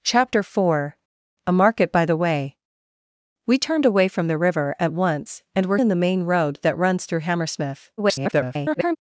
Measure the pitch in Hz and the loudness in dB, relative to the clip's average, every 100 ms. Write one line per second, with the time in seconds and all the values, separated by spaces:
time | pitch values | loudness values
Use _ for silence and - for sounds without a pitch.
0 | - 233 254 220 196 - 180 151 143 _ | 2 0 2 -2 -2 0 0 0 -2 _
1 | _ _ _ _ - 180 202 - 180 175 | _ _ _ _ 0 4 4 4 0 2
2 | 170 160 170 151 139 _ _ _ _ _ | 2 0 0 -2 -4 _ _ _ _ _
3 | _ _ _ _ - 269 - 320 277 196 | _ _ _ _ 0 0 2 2 2 2
4 | 190 - 165 156 175 170 143 - 165 160 | 0 0 -2 0 0 0 -4 -2 -4 0
5 | 185 147 - - _ 196 185 202 233 175 | -2 -2 -8 -18 _ -4 0 2 2 2
6 | 180 185 175 180 151 143 165 151 185 185 | 0 0 0 0 0 -2 -2 0 0 -2
7 | - 165 160 170 160 - 143 139 _ - | -4 -4 -2 -4 -4 -6 -8 -8 _ -2
8 | 202 139 143 151 127 147 143 302 349 330 | -2 0 0 0 -2 -4 -4 -2 -2 -2